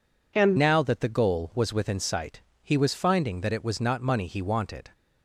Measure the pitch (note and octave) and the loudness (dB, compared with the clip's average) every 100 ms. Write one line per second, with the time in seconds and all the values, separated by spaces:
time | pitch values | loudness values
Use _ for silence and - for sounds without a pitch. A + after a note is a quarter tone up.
0 | _ _ _ G#3+ G3+ F#3 D3+ D#3 C3+ A#2+ | _ _ _ 2 4 6 4 4 2 -2
1 | A#2+ A2 G#2+ E2+ E2 B2 A2 G#2+ G#2+ G2 | -2 2 2 2 -2 -2 -2 -2 -2 -4
2 | - F2 D#2 - _ _ - C#3+ C#3 - | -4 -4 -6 -14 _ _ -2 0 2 0
3 | F3+ F#3+ C3 F2+ G#2 A2 A#2 G2+ A#2 B2+ | 0 2 0 -4 -4 -2 -4 -2 -2 -2
4 | C3 B2 F2 G2+ F#2 A2+ G2+ B1+ - _ | -2 -2 -2 -6 -2 -2 -4 -10 -18 _
5 | _ _ | _ _